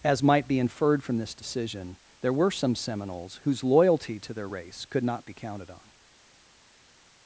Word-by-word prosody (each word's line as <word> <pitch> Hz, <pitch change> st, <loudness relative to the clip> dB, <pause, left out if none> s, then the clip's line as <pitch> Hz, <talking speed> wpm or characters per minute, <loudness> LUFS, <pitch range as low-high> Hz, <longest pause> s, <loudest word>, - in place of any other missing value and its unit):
As 140 Hz, -3 st, +2 dB
might 145 Hz, -2 st, +6 dB
be 135 Hz, -1 st, +1 dB
inferred 140 Hz, +4 st, +2 dB
from 125 Hz, -3 st, -2 dB
this 110 Hz, -2 st, -6 dB
decision, 100 Hz, -7 st, -7 dB, 0.2 s
there 125 Hz, 0 st, +1 dB
were 175 Hz, +9 st, +3 dB
some 135 Hz, -8 st, 0 dB
Seminoles 100 Hz, -6 st, -7 dB
whose 140 Hz, -4 st, -1 dB
loyalty 145 Hz, -, +5 dB
to -, -, -12 dB
their 110 Hz, -3 st, -8 dB
race 95 Hz, -2 st, -10 dB
could 135 Hz, -3 st, -2 dB
not 120 Hz, -1 st, -3 dB
be -, -, -15 dB
counted 105 Hz, -6 st, -12 dB
on. -, -, -22 dB
120 Hz, 175 wpm, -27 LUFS, 105-140 Hz, 0.2 s, might